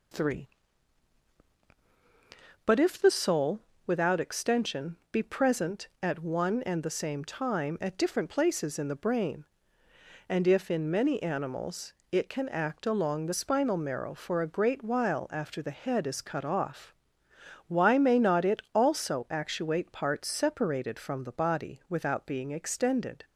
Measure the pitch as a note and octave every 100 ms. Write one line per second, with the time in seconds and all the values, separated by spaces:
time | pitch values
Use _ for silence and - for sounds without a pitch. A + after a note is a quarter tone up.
0 | _ - D3+ B2+ C3+ _ _ _ _ _
1 | _ _ _ _ _ _ _ _ _ _
2 | _ _ _ - - _ - A3 F4 -
3 | G4 - - D#3+ C#3 G#3+ _ _ - F3
4 | E3+ F#3 - - - A#3+ - C#3 D#3+ E3
5 | _ A3 G#3+ - C4 B3 E3+ G3+ - _
6 | F3+ D#3 E3 E3 F3 A#3 F#3 F3 D#3 -
7 | D#3 C#3+ C#3 - C4 G3 C#3+ E3 F#3 -
8 | E4+ B3 E3 - E4+ - D#3 D#3 C#3+ C#3
9 | G#3+ B3 F3 D3 - _ _ _ _ _
10 | - - - F#3 F3+ F#3+ - E3 D#3 F3+
11 | C#4 C#4 E3+ C#3+ C#3 B2 C3 - - _
12 | _ F#3 - - C4+ D#3+ D#3 - A3+ G#3+
13 | D#3 D3+ D#3+ F3 - C#4 C#4 F#3 D3 B2+
14 | B2 D3 - F3 D#3+ - A3 C4+ A3 B3
15 | A3+ C#3+ C3 D#3 D3 - D3 - B3+ A#3+
16 | C3 - - D3 C#3+ F#3+ C#3 - - _
17 | _ _ _ - - - _ E3+ F#3+ C4
18 | C#4 B3 G#3+ F3 F3+ A3 _ G#3+ C4 D#4
19 | - C#3 A#2+ D#3+ D3+ - D#3 D#3+ - -
20 | D3 D3 - - D4 D4+ F#3+ C3+ B2 A2
21 | - C3+ B2 - E3 D#3+ G#2+ C3+ _ E3+
22 | D3 C#3 - C3 C#3 D3+ - - B3+ C4
23 | C3+ - -